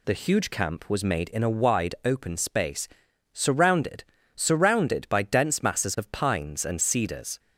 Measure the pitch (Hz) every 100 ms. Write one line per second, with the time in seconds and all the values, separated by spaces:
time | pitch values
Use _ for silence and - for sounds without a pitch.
0 | - 98 - 202 - - 85 82 - 101
1 | 98 82 87 110 117 113 120 101 87 -
2 | 123 131 92 82 - 110 80 71 - -
3 | _ _ _ - - 135 180 180 127 -
4 | - _ _ - - 160 190 233 143 76
5 | - 104 101 127 151 - 110 - 101 -
6 | - - 143 98 73 73 78 87 - 123
7 | 104 69 - - _